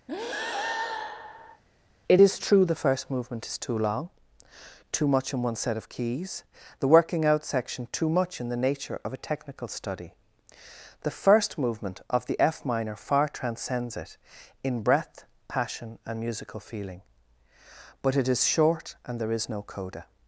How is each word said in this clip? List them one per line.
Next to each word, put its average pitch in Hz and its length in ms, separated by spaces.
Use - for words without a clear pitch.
It 185 140
is 196 180
true 196 280
the 165 100
first - 340
movement 123 360
is - 120
too 117 200
long, 107 320
too 147 160
much 135 240
in 127 100
one 117 140
set 110 220
of - 100
keys, 127 560
the 135 60
working 160 360
out 151 220
section - 480
too 160 160
much 175 320
in 120 80
the 120 80
nature 127 480
of 113 80
a 117 40
technical - 520
study. 90 420
The 147 80
first - 460
movement 113 520
of 123 160
the - 140
F 156 260
minor 113 320
far 147 320
transcends 123 680
it - 220
in 123 180
breadth, 135 420
passion 117 580
and 113 140
musical 113 400
feeling, 95 440
but 135 160
it 127 100
is 127 180
short 165 500
and 120 140
there 113 120
is 113 160
no 104 140
coda. 92 420